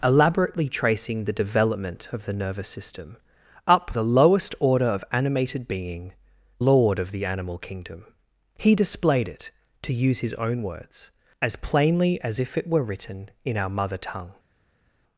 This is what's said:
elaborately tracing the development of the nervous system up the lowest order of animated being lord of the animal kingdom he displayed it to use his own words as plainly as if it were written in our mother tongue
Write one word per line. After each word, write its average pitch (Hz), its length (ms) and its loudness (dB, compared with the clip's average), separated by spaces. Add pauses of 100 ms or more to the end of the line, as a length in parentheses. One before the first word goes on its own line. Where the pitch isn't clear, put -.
elaborately 156 640 4
tracing 110 580 0
the 104 80 -2
development 101 760 0
of 110 140 -8
the 101 80 -4
nervous 98 340 -4
system - 500 -8 (500)
up 175 260 4
the 113 120 0
lowest 151 540 4
order 131 280 2
of 98 260 -2
animated 131 560 -2
being 90 440 -8 (440)
lord 123 420 4
of 90 120 -6
the 98 120 -6
animal 92 340 -4
kingdom 90 460 -14 (540)
he 214 180 6
displayed 143 540 2
it - 220 -14 (300)
to 135 120 -4
use 127 260 2
his 120 140 -4
own 117 280 -4
words - 500 -10 (300)
as 123 140 -2
plainly 170 680 2
as 113 140 -2
if 127 200 -2
it 165 100 -4
were 165 160 2
written 98 460 -8 (160)
in 117 100 -2
our 98 140 -2
mother 98 280 -2
tongue - 360 -10 (840)